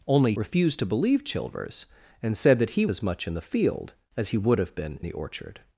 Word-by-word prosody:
Only 135 -5 +5
refused 155 - +1
to - - 0
believe 240 - +2
Chilvers, 290 - -5 0.4
and 110 -2 -1
said 135 0 +7
that 115 - +1
he 215 +1 +2
as - - -2
much 90 -4 -3
in 85 - -5
the 85 - -6
field 80 - -1 0.2
as 105 -3 -1
he 115 - +1
would 120 +3 +3
have 90 -2 -2
been 75 -3 -8
the - - -6
orchard. - - -10
115 Hz, 220 wpm, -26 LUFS, 95-140 Hz, 0.4 s, said